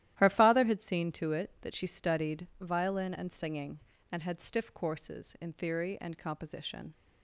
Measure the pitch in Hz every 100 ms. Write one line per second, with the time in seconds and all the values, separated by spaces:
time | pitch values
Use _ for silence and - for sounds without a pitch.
0 | _ - 196 - 226 233 233 202 - 175
1 | 170 - 160 156 208 - - - 185 -
2 | 175 160 156 156 175 - 175 175 190 196
3 | 185 180 180 - 160 151 143 151 - _
4 | _ 175 170 170 - 226 - - 165 156
5 | - - - - 170 156 170 165 180 202
6 | 170 165 160 151 156 - - - 156 -
7 | _ _